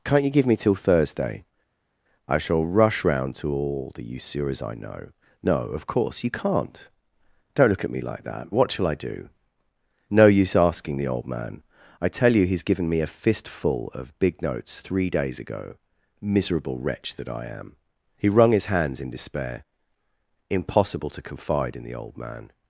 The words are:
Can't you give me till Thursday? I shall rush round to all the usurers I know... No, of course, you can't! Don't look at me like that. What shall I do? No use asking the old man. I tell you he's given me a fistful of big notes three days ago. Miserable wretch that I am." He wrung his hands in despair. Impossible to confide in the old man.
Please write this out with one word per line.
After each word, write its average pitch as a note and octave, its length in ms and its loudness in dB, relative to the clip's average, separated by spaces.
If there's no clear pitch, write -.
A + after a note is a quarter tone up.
Can't C#3+ 200 2
you C#3 60 4
give C3+ 180 2
me A#2 80 6
till G2+ 200 2
Thursday? D2 680 0
I D#2 120 0
shall D#2+ 260 0
rush G#2+ 400 2
round C2+ 320 0
to D2 160 -4
all C#2 420 -4
the A#1+ 100 -12
usurers C2+ 580 -6
I A1+ 120 -8
know... G#1 340 -12
No, E2+ 120 4
of B1+ 300 -6
course, - 360 -2
you A#2+ 80 -4
can't! - 580 -4
Don't C3 120 6
look F#2+ 140 0
at - 80 -4
me B1+ 100 -6
like A1+ 220 -10
that. A1 300 -10
What A#2+ 180 2
shall F#2+ 160 -2
I D2+ 80 0
do? G1+ 340 -10
No G#2+ 180 10
use G2 280 6
asking E2 440 2
the C#2 100 -2
old A#1+ 180 -6
man. A1+ 360 -10
I F2+ 100 0
tell B2 260 2
you G2 100 6
he's F2+ 160 0
given F2+ 260 0
me E2 140 0
a D#2 60 0
fistful - 880 -2
of C2 240 -12
big F2+ 240 0
notes B1+ 380 -6
three F#2 280 -2
days C#2 300 -2
ago. G1+ 380 -12
Miserable F2+ 560 0
wretch B1+ 380 -6
that B1 140 -10
I A#1 180 -8
am." G#1 280 -14
He G#2 100 2
wrung A2+ 220 8
his G2+ 160 2
hands D#2 340 -2
in C2+ 80 -8
despair. B1 560 -8
Impossible F2+ 580 0
to - 180 -12
confide C2+ 480 -4
in A#1 100 -12
the A#1+ 100 -10
old A1+ 240 -14
man. A1+ 320 -12